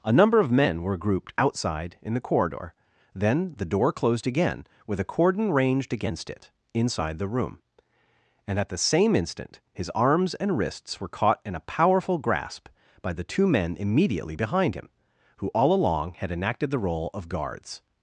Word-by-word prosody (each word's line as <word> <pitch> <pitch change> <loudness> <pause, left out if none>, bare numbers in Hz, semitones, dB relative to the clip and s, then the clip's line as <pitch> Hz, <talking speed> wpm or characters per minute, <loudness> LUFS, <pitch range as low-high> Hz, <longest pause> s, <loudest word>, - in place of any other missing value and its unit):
A 110 - +1
number 220 - +8
of 150 - +2
men 125 - +4
were 95 +2 -2
grouped 95 0 -2
outside 85 +3 -1
in 110 +2 -4
the 125 - -4
corridor, - - -1 0.4
then 140 - 0
the 100 -5 -5
door 100 +2 +3
closed 115 -1 0
again 150 +6 0 0.2
with 100 -2 -4
a 100 - -1
cordon 190 - +2
ranged 130 -2 +2
against - - -5
it - - -14 0.2
inside 110 -10 -1
the 100 - -3
room; 120 -1 -3 0.9
and 100 - -3
at 100 - -1
the 90 -3 -6
same 190 - +5
instant 85 - -4 0.2
his - - -6
arms 150 - +3
and 195 -3 -1
wrists - - -4
were - - -10
caught - - +3
in - - -7
a - - -10
powerful 185 +2 +3
grasp 145 - -3 0.4
by 95 - -3
the 90 +2 -7
two 195 - +1
men 90 - +2
immediately 105 - +1
behind 80 - 0
him, - - -12 0.5
who - - -4
all - - +4
along 80 +2 +1
had - - -5
enacted 110 - -2
the 140 - 0
role 85 -5 -3
of 100 -4 -9
guards. 90 +1 -7
115 Hz, 185 wpm, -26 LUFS, -, 0.9 s, number